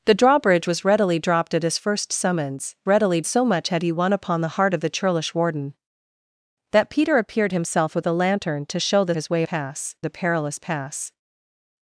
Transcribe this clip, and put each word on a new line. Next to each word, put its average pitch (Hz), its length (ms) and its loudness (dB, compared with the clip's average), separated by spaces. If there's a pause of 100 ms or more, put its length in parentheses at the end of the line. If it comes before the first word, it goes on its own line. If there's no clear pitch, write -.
The 220 80 6
drawbridge 220 540 4
was 170 200 -2
readily 190 340 4
dropped 165 340 0
at 165 100 0
his 165 140 -2
first 208 340 -4
summons; 151 640 -4 (120)
readily 190 380 2
so 247 200 0
much 185 240 0
had 170 140 0
he 170 100 0
won 180 200 0
upon 175 280 -2
the 160 80 -2
heart 190 260 2
of 156 60 -4
the 160 100 -2
churlish 170 440 -2
warden, 156 400 -2 (1000)
that 208 180 2
Peter 311 260 0
appeared 208 360 0
himself 170 420 -2
with 170 120 -2
a 170 60 0
lantern 175 540 -2
to 180 120 -8
show 202 260 2
the 175 100 0
His 160 180 -4
way 165 160 0
pass 151 580 -6
the - 100 -6
perilous 160 480 -2
pass. 147 540 -8 (760)